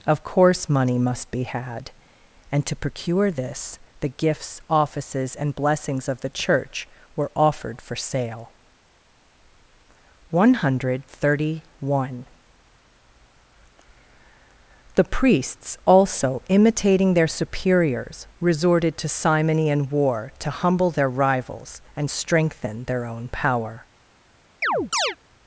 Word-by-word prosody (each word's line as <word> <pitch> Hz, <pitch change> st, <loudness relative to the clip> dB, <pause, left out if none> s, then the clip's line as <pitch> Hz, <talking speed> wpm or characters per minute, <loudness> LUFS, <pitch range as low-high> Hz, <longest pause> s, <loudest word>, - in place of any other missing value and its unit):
Of 155 Hz, -1 st, +2 dB
course 180 Hz, -1 st, +4 dB
money 130 Hz, -3 st, +2 dB
must 125 Hz, 0 st, -2 dB
be 125 Hz, +2 st, -4 dB
had; 125 Hz, -2 st, -8 dB, 0.6 s
and 145 Hz, 0 st, 0 dB
to 155 Hz, -, -3 dB
procure 175 Hz, +7 st, -1 dB
this, 130 Hz, -9 st, -7 dB, 0.2 s
the 150 Hz, -, -3 dB
gifts, 155 Hz, +3 st, -3 dB
offices, 145 Hz, -4 st, -1 dB
and 145 Hz, -1 st, -4 dB
blessings 145 Hz, -2 st, -2 dB
of 130 Hz, -2 st, -4 dB
the 135 Hz, -, -5 dB
church -, -, -1 dB, 0.3 s
were 145 Hz, -1 st, -2 dB
offered 150 Hz, -6 st, +1 dB
for 120 Hz, -, -10 dB
sale.(one 115 Hz, -3 st, -5 dB, 2.1 s
hundred 130 Hz, -, -1 dB
thirty 155 Hz, +3 st, -2 dB
one) 135 Hz, -2 st, -3 dB, 2.7 s
The -, -, +6 dB
priests 210 Hz, -, 0 dB
also, 160 Hz, -10 st, +5 dB
imitating 195 Hz, -2 st, +5 dB
their 165 Hz, -2 st, +5 dB
superiors, 160 Hz, -4 st, -1 dB
resorted 170 Hz, -1 st, +2 dB
to 155 Hz, -, -4 dB
simony 155 Hz, -1 st, +2 dB
and 145 Hz, -1 st, 0 dB
war 135 Hz, -4 st, 0 dB
to 150 Hz, -, -4 dB
humble 180 Hz, +4 st, +1 dB
their 140 Hz, -3 st, +1 dB
rivals 135 Hz, -1 st, -2 dB, 0.2 s
and 145 Hz, -1 st, -2 dB
strengthen 150 Hz, -10 st, -1 dB
their 125 Hz, -1 st, -3 dB
own 115 Hz, +1 st, -10 dB
power. 115 Hz, -5 st, -2 dB
145 Hz, 105 wpm, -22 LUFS, 130-160 Hz, 2.7 s, The